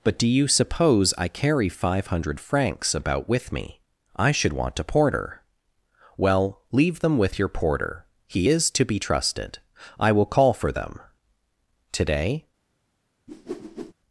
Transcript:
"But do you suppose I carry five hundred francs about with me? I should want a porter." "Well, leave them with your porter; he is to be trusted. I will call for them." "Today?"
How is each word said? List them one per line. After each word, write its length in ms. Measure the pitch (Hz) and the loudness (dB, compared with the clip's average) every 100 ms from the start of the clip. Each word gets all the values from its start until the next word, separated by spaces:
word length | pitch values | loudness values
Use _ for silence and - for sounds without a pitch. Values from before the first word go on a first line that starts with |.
"But 140 | 113 - | -2 0
do 100 | 117 | 2
you 200 | 131 143 | 2 2
suppose 640 | - 127 - 165 110 92 | 2 0 2 4 6 4
I 120 | - 87 | 0 -6
carry 420 | - 143 151 95 | -2 0 0 0
five 380 | - 92 107 - | -2 -2 -2 -2
hundred 320 | 85 76 71 | -4 -2 -8
francs 560 | - 143 123 - - | -2 0 0 -2 -4
about 340 | 78 73 69 - | -4 -2 -4 -2
with 220 | 123 - | -4 -2
me? 300 | 67 - - _ _ _ | -8 -8 -18 _ _ _
I 160 | - 120 | -2 0
should 220 | 143 85 | 2 0
want 260 | 69 64 - | -2 -4 -6
a 40 | |
porter." 600 | - 147 147 57 50 - _ _ _ _ _ _ _ - | -2 2 2 0 -6 -14 _ _ _ _ _ _ _ 0
"Well, 460 | 95 95 98 - _ | 2 4 0 -4 _
leave 300 | 123 170 165 | 2 2 2
them 180 | 165 139 | 0 2
with 180 | 95 - | 0 0
your 120 | 95 | -2
porter; 580 | - 82 71 50 - _ _ | 0 -2 -2 -4 -10 _ _
he 240 | _ - 101 | _ 0 2
is 240 | 160 - | 2 0
to 140 | - | -2
be 160 | 120 104 | -2 -2
trusted. 580 | - 69 - - 50 - _ _ - - | -2 -2 -2 -6 -12 -14 _ _ -20 -2
I 140 | 107 | 2
will 120 | 104 | 4
call 280 | 104 - 135 | 4 4 2
for 180 | - 76 | 2 -2
them." 300 | - - - - _ _ _ _ _ _ _ _ | -4 -8 -14 -20 _ _ _ _ _ _ _ _
"Today?" 560 | - 82 73 85 151 _ _ _ _ _ _ _ _ - - - - - - - _ _ | -4 -2 0 -2 -4 _ _ _ _ _ _ _ _ -20 -20 -14 -14 -12 -16 -18 _ _